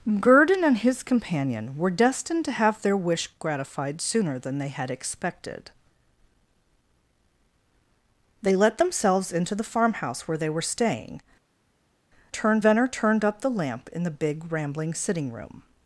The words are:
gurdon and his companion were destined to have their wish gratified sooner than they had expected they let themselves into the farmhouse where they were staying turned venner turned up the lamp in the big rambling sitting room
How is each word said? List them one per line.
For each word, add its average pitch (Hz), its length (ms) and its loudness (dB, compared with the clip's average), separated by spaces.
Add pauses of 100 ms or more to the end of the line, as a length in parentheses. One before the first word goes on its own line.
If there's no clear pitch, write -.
(180)
gurdon 294 440 6
and 277 140 4
his 247 260 0
companion 135 720 -2
were 180 140 0
destined 262 540 0
to 294 60 -4
have 220 300 0
their 202 160 2
wish 170 300 -2 (100)
gratified 147 640 -6
sooner 165 380 -2
than 135 180 -6
they 139 120 -4
had 147 200 -6
expected - 800 -8 (2750)
they 190 140 4
let 320 240 4
themselves 190 520 2
into 175 220 -2
the 208 100 -4
farmhouse 226 640 -2
where 160 120 -4
they 156 100 -2
were 156 120 -4
staying 151 600 -4 (1080)
turned 214 360 0
venner 214 300 4
turned 220 360 0
up 208 180 -2
the 269 80 0
lamp 160 420 -4
in 170 100 -6
the 175 80 -2
big 156 400 -4
rambling 156 420 -4
sitting 160 380 -4
room - 320 -14 (240)